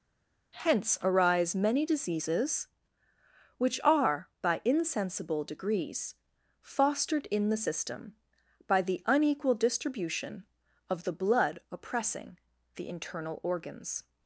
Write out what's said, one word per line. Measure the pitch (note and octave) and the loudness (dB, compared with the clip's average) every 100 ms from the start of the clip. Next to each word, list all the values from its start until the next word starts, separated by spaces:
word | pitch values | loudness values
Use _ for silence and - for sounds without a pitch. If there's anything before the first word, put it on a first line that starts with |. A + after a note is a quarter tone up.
| _ _ _ _ _ - | _ _ _ _ _ -4
Hence | E4 A3+ - - | 2 2 2 0
arise | F#3+ F#3 F3+ F3+ F3 F#3+ | 2 4 6 4 2 2
many | G#3 B3+ | 2 2
diseases, | D#4 D4+ - E3 D#3+ E3+ C#4+ - - _ _ _ _ _ _ _ _ _ | 2 0 0 -2 0 -2 0 -4 -8 _ _ _ _ _ _ _ _ _
which | B3 - | -2 2
are, | - D#4 G#3+ D3 - _ | 4 4 4 0 -6 _
by | F3+ E3 | -2 0
insensible | A#3 D4+ D#4+ - F#3+ - E3 D#3 | 2 2 0 -2 -4 -6 -2 -2
degrees, | D3 D3+ G3 G#3+ D3+ - - - _ _ _ _ | -2 -6 -2 -2 -2 -6 -10 -14 _ _ _ _
fostered | - - C#4 C#4+ - D4+ - | -6 2 2 2 -2 -2 -2
in | G#3 G#3 | 0 0
the | G#3+ | 0
system | - - - - - - _ _ _ _ - | -2 -4 -6 -8 -12 -20 _ _ _ _ 0
by | F#3+ | 2
the | F#3 F#3 - | 2 -2 2
unequal | C#4 D4+ C#4+ C4+ A3+ | 4 4 2 0 2
distribution | A#3 - D4 B3+ E3 - - - - _ _ _ _ | 2 0 -4 -4 -4 -4 -8 -10 -16 _ _ _ _
of | F3 | -4
the | F3 | -4
blood | E3 F#3+ A#3+ D#3+ F3 _ | -2 2 4 2 -2 _
oppressing | F3+ - A#3+ G#3+ - - F3+ _ _ _ - | -14 -6 -4 -4 -6 -12 -20 _ _ _ -10
the | - | -8
internal | F3 - E3+ D#3+ D#3 | -8 -8 -8 -6 -4
organs. | F3 F3 D#3 - - - _ _ | -4 -4 -6 -12 -10 -12 _ _